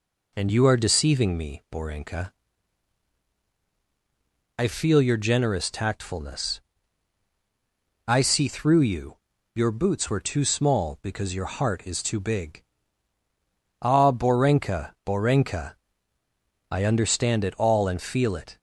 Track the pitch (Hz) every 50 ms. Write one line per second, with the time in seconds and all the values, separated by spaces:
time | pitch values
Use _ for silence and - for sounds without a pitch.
0 | _ _ _ _ _ _ _ 104 101 101 104 120 131 135 131 120 113 135 - -
1 | - 156 151 127 117 95 87 82 80 73 67 - _ _ - 80 80 78 76 76
2 | 73 - - 82 95 92 _ _ _ _ _ _ _ _ _ _ _ _ _ _
3 | _ _ _ _ _ _ _ _ _ _ _ _ _ _ _ _ _ _ _ _
4 | _ _ _ _ _ _ _ _ _ _ _ - 120 113 - - - 160 156 147
5 | 131 123 120 113 104 113 117 123 127 113 101 90 - - - - 110 110 107 _
6 | - - - 85 76 69 69 - - - - - _ _ _ _ _ _ _ _
7 | _ _ _ _ _ _ _ _ _ _ _ _ _ _ _ _ _ _ _ _
8 | _ - 120 131 131 - - - 147 120 - - - 151 165 165 139 110 92 76
9 | 67 71 - _ _ _ _ _ _ _ _ 110 117 117 107 113 160 202 165 -
10 | - - 107 95 - - - 147 139 - - - 147 147 135 113 85 76 - _
11 | - 101 95 - 101 95 92 95 92 - - - 147 120 95 - - 95 85 -
12 | - - - 107 95 110 113 98 85 76 - - _ _ _ _ _ _ _ _
13 | _ _ _ _ _ _ _ _ _ _ _ _ _ _ _ _ - 120 131 139
14 | 139 139 131 110 120 123 123 123 131 143 147 139 - - 95 82 - - _ _
15 | _ - 101 101 104 120 131 139 127 - - 85 73 - - _ _ _ _ _
16 | _ _ _ _ _ _ _ _ _ _ _ _ _ _ - 92 98 107 113 113
17 | 110 - - - 127 120 117 110 98 92 - - 110 113 113 107 101 92 90 87
18 | - - - 131 127 113 92 87 - - - _